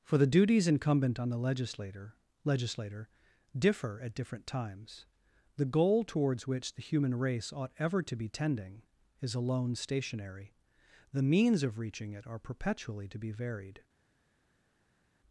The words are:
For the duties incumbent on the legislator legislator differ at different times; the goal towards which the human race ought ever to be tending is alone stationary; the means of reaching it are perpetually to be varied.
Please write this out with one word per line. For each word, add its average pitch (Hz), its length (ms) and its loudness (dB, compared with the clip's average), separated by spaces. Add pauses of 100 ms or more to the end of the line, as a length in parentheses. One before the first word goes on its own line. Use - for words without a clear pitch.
For - 140 2
the 139 100 8
duties 196 400 6
incumbent 143 520 4
on 123 100 -2
the 120 80 -4
legislator 110 760 -4 (280)
legislator 113 640 -2 (500)
differ 123 440 0
at 120 140 -8
different 117 320 -8
times; 110 580 -8 (520)
the 143 80 0
goal 175 380 4
towards 139 440 0
which 131 260 -4
the - 80 -12
human 143 320 2
race 123 400 -2
ought 139 240 -6
ever 170 240 0
to 139 140 -6
be 113 120 -6
tending 110 540 -2 (400)
is 120 140 -4
alone 123 400 0
stationary; 104 800 -6 (580)
the 135 80 0
means 185 400 6
of 117 160 -2
reaching 110 360 -8
it 101 120 -14
are 117 140 -10
perpetually 110 680 -6
to 107 100 -10
be 110 100 -6
varied. 107 540 -8 (1500)